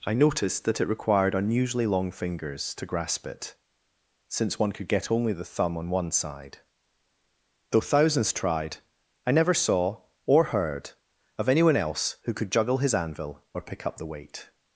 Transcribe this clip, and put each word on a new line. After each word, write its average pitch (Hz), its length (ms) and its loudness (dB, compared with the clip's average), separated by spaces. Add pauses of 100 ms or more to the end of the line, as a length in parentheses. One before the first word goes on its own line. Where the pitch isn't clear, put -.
I 107 80 2
noticed 127 520 2
that 113 160 0
it 80 60 2
required 98 480 2
unusually 117 500 0
long 95 260 0
fingers 82 640 -6
to - 100 -8
grasp 82 420 -4
it, - 280 -12 (720)
since - 300 -4
one 104 140 0
could 98 160 -10
get - 240 0
only 113 220 0
the 85 120 -6
thumb 85 320 -2
on 82 120 -6
one 87 220 -2
side. 69 460 -6 (1120)
Though 113 100 6
thousands 143 520 2
tried, 80 440 -2 (480)
I 123 60 2
never 160 220 4
saw, 98 480 0 (240)
or 156 200 6
heard, 78 460 -2 (460)
of 107 100 0
anyone 156 280 6
else 80 480 -2
who 117 100 -2
could 104 180 -4
juggle 117 280 2
his 127 160 2
anvil 80 480 -4 (100)
or 85 80 -4
pick - 240 -12
up - 120 -4
the 82 80 -8
weight. 76 440 -12 (260)